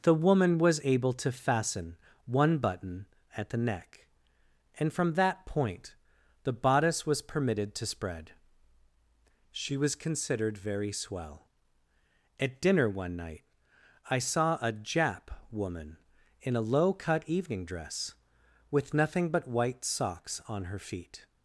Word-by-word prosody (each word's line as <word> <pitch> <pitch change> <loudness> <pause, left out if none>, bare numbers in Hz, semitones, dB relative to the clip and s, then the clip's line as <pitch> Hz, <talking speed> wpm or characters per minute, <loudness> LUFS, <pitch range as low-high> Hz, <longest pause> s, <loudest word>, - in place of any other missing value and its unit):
The 165 - +8
woman 180 +1 +6
was 165 -2 +5
able 130 -1 +3
to 130 +2 -2
fasten 110 -8 -1 0.3
one 150 +6 +4
button 95 -4 -4 0.3
at 105 -1 -6
the - - -3
neck, 115 -6 -4 0.7
and 155 0 0
from 170 +1 +1
that 190 +1 +2
point 125 - -3 0.5
the 135 - 0
bodice 145 +8 +4
was 145 -1 +1
permitted 110 -9 -2
to 115 - -4
spread. 90 -7 -6 1.2
She 140 - -3
was 145 0 +2
considered 120 -10 -2
very 105 0 -4
swell. 85 -7 -8 0.9
At 135 -1 -2
dinner 185 - +5
one 90 -3 -6
night 80 -3 -11 0.7
I 130 - +3
saw 160 +6 +2
a 115 -2 0
"Jap" 115 +9 -1 0.2
woman 85 -8 -7 0.5
in 125 -2 -1
a 110 -1 -1
low 155 +10 +5
cut 160 -4 -1
evening 155 - -3
dress, 85 -4 -6 0.6
with 140 0 +1
nothing 155 +3 +2
but 160 -6 0
white 120 +1 -1
socks - - -2
on 100 -4 -7
her 100 +3 -8
feet. 95 -2 -12
125 Hz, 135 wpm, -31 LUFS, 100-155 Hz, 1.2 s, The